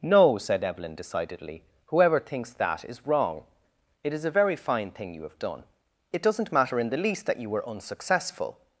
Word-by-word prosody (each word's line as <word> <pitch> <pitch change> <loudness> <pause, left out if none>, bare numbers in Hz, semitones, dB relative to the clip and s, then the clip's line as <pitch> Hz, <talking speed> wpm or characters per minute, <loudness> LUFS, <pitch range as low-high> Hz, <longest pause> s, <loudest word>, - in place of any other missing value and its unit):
"No," 195 - +8
said - - 0
Evelyn 85 -2 -5
decidedly; 80 +1 -7 0.2
"whoever 170 +1 +6
thinks 125 -5 -8
that 120 - -2
is 120 +1 -14
wrong. 145 - +1 0.6
It 145 +1 -2
is 155 +1 -6
a 165 - -1
very 200 -3 +5
fine 110 -8 -2
thing 95 -2 -11
you 80 - -13
have - - -13
done. - - -6 0.5
It 175 - -4
doesn't 215 0 +2
matter 130 -2 +3
in 115 -1 0
the 135 - -1
least 205 +2 -1
that - - 0
you 110 -3 -8
were 110 - -3
unsuccessful." 105 -4 -2
130 Hz, 190 wpm, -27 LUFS, 105-175 Hz, 0.6 s, No